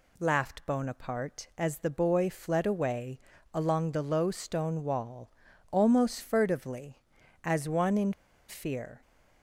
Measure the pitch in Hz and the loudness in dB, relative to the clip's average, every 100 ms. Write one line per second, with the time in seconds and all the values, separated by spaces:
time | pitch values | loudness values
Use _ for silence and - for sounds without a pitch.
0 | _ - 165 147 135 - - 139 135 123 | _ -4 2 2 0 -8 -4 -2 -4 -6
1 | - 123 139 - - - 165 147 165 143 | -8 -6 -6 -10 -16 -4 -4 -2 -4 0
2 | 170 175 185 - - 165 175 190 139 123 | 2 2 2 -4 0 0 2 0 0 -2
3 | 127 131 - - _ 160 160 160 165 151 | -6 -12 -16 -20 _ -2 0 2 0 -2
4 | 143 156 175 - - 165 160 160 143 131 | 0 0 0 -2 -6 -2 -2 -2 -2 -2
5 | 117 123 120 _ - - _ 185 220 247 | -4 -12 -18 _ -20 -20 _ 4 6 6
6 | 240 - - 226 208 160 131 123 143 - | 4 -2 -2 2 2 0 -4 -10 -12 -18
7 | _ _ _ _ 165 160 147 165 180 208 | _ _ _ _ -2 0 2 2 2 4
8 | 202 196 _ _ - - 160 127 117 120 | 2 -2 _ _ -20 -10 -6 -6 -8 -16
9 | _ _ _ _ | _ _ _ _